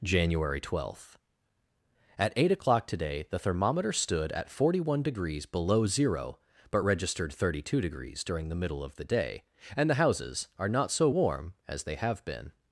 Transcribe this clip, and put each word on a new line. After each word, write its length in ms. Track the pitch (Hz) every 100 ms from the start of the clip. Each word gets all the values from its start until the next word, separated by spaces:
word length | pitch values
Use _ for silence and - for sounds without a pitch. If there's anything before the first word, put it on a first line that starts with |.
January 560 | 87 90 85 82 76 71
twelfth: 600 | - 85 57 - - - _ _ _ _ _ _ _ _ _ -
At 160 | 107
eight 160 | 117 175
o'clock 360 | 190 - 117 -
today 400 | 87 78 73 76
the 80 | 92
thermometer 560 | 101 90 101 160 208
stood 380 | - - 82 78
at 180 | - -
forty 300 | - 151 185
one 240 | 156 143
degrees 420 | 147 113 85 76
below 400 | - 90 87 110
zero, 540 | 107 95 143 76 65 - _ _ _
but 100 | 104
registered 540 | 98 92 92 - 82
thirty 280 | - 92 76
two 200 | - 139
degrees 420 | 87 67 64 -
during 240 | - 82 80
the 80 | 85
middle 260 | 87 73
of 140 | 69 -
the 80 |
day, 400 | 71 117 67 50 _ _ - -
and 140 | 156
the 60 | 139
houses 520 | 160 - 62 - - -
are 100 | 98
not 220 | 123 117
so 200 | - 156
warm 460 | 160 120 69 82 - -
as 160 | 73
they 120 | - 76
have 280 | 113 107
been. 280 | - 62 80 _ _